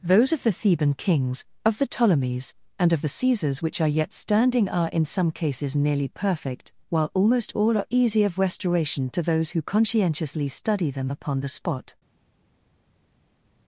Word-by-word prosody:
Those 210 - +4
of 315 - -2
the 230 - +2
Theban 165 -8 +1
kings, 135 -7 0 0.2
of 220 -1 +2
the 275 - 0
Ptolemies, 135 - 0 0.2
and 175 -2 +3
of 165 - -1
the 150 - -2
Caesars 165 - +2
which 160 +1 -2
are 150 -2 +1
yet 155 +6 -1
standing 230 0 +3
are 170 -2 -1
in 165 -1 0
some 170 +1 +2
cases 145 -3 -2
nearly 145 -1 0
perfect, 155 -10 -5 0.2
while 160 -2 -1
almost 220 +5 +2
all 215 +1 +2
are 200 - -2
easy 235 -4 +3
of 190 -3 -3
restoration 175 -8 0
to 175 - -2
those 160 -1 0
who 165 - -2
conscientiously 170 - 0
study 185 +1 -1
them 135 0 -5
upon 140 -1 -4
the 140 +1 -4
spot. 145 -1 -2
165 Hz, 165 wpm, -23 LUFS, 145-210 Hz, 0.2 s, Those